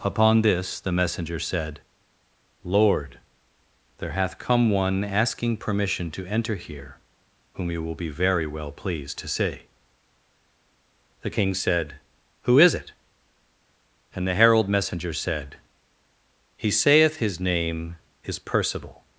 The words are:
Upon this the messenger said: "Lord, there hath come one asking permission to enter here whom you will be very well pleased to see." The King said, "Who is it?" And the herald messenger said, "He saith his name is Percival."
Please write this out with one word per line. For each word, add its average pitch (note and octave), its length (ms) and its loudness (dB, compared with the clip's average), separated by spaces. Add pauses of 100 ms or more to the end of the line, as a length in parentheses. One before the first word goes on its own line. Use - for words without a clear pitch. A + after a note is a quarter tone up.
Upon A2 380 4
this F#2 380 0
the F#2 120 -4
messenger F2 460 -2
said: D#2 440 -6 (800)
"Lord, F2+ 560 2 (800)
there E2 140 -6
hath F2+ 260 -2
come A#2+ 320 2
one F#2+ 320 0
asking A2 540 -2
permission G2+ 540 -2
to F2+ 140 -8
enter G#2+ 300 -2
here - 420 -14 (560)
whom F2 160 -4
you E2 140 -4
will E2 120 -6
be E2 140 -6
very E2+ 380 0
well D2+ 240 -8
pleased D2+ 480 -6
to - 80 -12
see." D#2+ 400 -4 (1500)
The A2+ 80 -4
King G2 240 0
said, E2+ 460 -2 (440)
"Who B2+ 140 4
is D#3+ 160 8
it?" D#2 200 -10 (1200)
And F#2 120 -2
the F#2 60 0
herald A2 340 6
messenger F#2 460 -2
said, D2+ 440 -6 (1000)
"He G#2+ 140 -2
saith D#3 460 4
his G2 220 -2
name E2+ 580 -2 (260)
is - 160 -6
Percival." - 680 -4 (120)